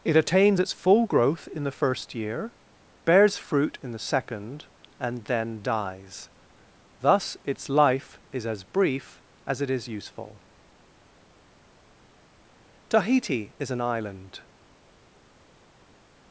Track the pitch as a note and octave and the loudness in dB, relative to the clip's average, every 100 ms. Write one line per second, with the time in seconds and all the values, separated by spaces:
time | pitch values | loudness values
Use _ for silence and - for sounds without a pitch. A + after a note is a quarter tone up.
0 | - D#3 - F#3 G3+ F#3+ F#3 - F#3 A3 | 4 2 4 4 4 4 -2 -2 4 4
1 | A3+ C#3+ A#2+ E3 - - C#3+ - C3+ B2+ | 4 4 2 0 -8 -6 -6 0 0 0
2 | - A#2+ G#2+ B2 A3 _ _ _ _ _ | -6 -6 -4 -6 -8 _ _ _ _ _
3 | - F3+ G#3 - - C#3+ D3 - B2+ A2+ | 4 6 6 2 -2 0 0 -4 -10 -10
4 | - C#3 - G#2+ G#2 D3 - _ - _ | -2 -4 -2 -10 -8 -12 -16 _ -20 _
5 | B2 A#2+ G#2 A#2+ A2+ A2 G#2 A2+ G2 F#2+ | -6 -6 -4 -2 -2 -6 -2 -2 -2 -8
6 | F#2+ - - _ - _ - _ _ _ | -16 -18 -20 _ -20 _ -20 _ _ _
7 | C3+ G3 - - - C3+ - C#3+ C#3+ C3 | 2 2 0 -8 -6 -6 0 4 4 2
8 | - - _ C3 A2 G#2 - F#3+ F3+ C3+ | -6 -20 _ -6 -6 -6 -4 -2 0 -2
9 | - - _ _ - C3 C3+ C3 A#2 G#2+ | -10 -20 _ _ -6 -4 -2 -4 -4 -10
10 | - - G#2+ G#2+ _ _ _ _ _ _ | -10 -14 -14 -16 _ _ _ _ _ _
11 | _ _ _ _ _ _ _ _ _ _ | _ _ _ _ _ _ _ _ _ _
12 | _ _ _ _ _ _ _ - _ A3 | _ _ _ _ _ _ _ -20 _ 2
13 | F#3 B3+ - B2+ G2+ - C3 B2 A#2+ A#2 | 4 0 2 -4 -6 -8 -6 -2 0 -2
14 | G#2 F#2+ F#2+ - - _ _ _ _ _ | -4 -10 -16 -20 -20 _ _ _ _ _
15 | _ _ _ _ _ _ _ _ _ _ | _ _ _ _ _ _ _ _ _ _
16 | _ _ _ | _ _ _